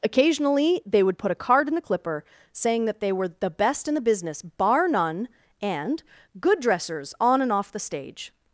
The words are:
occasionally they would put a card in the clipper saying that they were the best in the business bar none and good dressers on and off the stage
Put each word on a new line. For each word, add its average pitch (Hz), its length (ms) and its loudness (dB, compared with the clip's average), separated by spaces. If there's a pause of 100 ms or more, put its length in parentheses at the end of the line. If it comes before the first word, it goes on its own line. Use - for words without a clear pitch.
occasionally 285 800 2
they 202 180 4
would 190 140 2
put 190 140 -2
a 175 40 -2
card 269 320 2
in 302 80 -2
the 339 60 -2
clipper 165 440 -4 (280)
saying 233 340 -2
that 214 140 -4
they 196 120 0
were 185 160 -2
the 180 220 -4
best 220 380 -2
in 302 60 0
the 302 80 0
business 185 400 -2
bar 233 460 0
none 190 400 0 (340)
and 196 420 -4 (360)
good 381 200 2
dressers 170 600 -2
on 262 220 4
and 247 100 0
off 202 200 -2
the 208 80 -8
stage - 520 -10 (220)